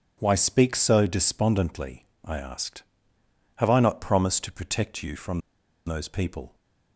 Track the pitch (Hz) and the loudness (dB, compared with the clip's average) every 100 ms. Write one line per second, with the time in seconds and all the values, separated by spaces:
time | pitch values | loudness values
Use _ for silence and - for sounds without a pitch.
0 | _ _ 104 98 - - 127 - - 110 | _ _ 0 2 2 2 2 2 2 4
1 | 101 95 - - 110 101 85 - 67 62 | 4 0 -2 0 0 2 0 -4 -12 -12
2 | _ _ - 78 67 64 - - _ _ | _ _ -10 -8 -8 -10 -12 -12 _ _
3 | _ _ _ _ _ - 110 127 117 - | _ _ _ _ _ -2 2 4 4 2
4 | - 98 92 - - - 87 - 104 - | 0 2 2 -2 -6 -12 -6 -4 -4 -6
5 | 78 73 - 87 - _ _ _ - 80 | -12 -12 -8 -8 -8 _ _ _ -8 -8
6 | 73 - 90 - 64 _ _ _ _ | -6 -4 -4 -6 -16 _ _ _ _